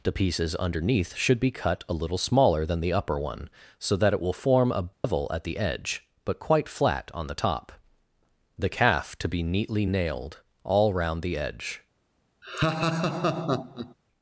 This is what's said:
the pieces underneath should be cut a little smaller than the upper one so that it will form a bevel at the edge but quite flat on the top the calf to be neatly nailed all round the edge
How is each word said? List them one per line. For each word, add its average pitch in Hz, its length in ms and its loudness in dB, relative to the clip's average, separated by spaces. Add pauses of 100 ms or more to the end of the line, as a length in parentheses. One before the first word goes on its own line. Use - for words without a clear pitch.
the 95 80 2
pieces 85 440 0
underneath 87 600 0
should 123 240 2
be 131 120 2
cut - 360 -2
a 90 60 -2
little 82 240 -2
smaller 95 480 4
than 82 160 0
the 85 120 0
upper 82 260 0
one 69 300 -6 (280)
so - 200 0
that 98 160 4
it 95 80 0
will 90 120 0
form 127 380 4
a 98 100 0
bevel 87 500 -2
at 82 120 -2
the - 160 -4
edge - 480 -4 (180)
but - 140 -2
quite 156 280 2
flat 80 460 -2
on 80 140 -6
the 71 80 -8
top - 360 -2 (880)
the - 120 0
calf 107 500 2
to - 120 -4
be 85 140 -2
neatly 104 420 0
nailed 90 580 -2 (220)
all 104 300 4
round 82 280 0
the 87 160 -2
edge 60 440 -6 (2500)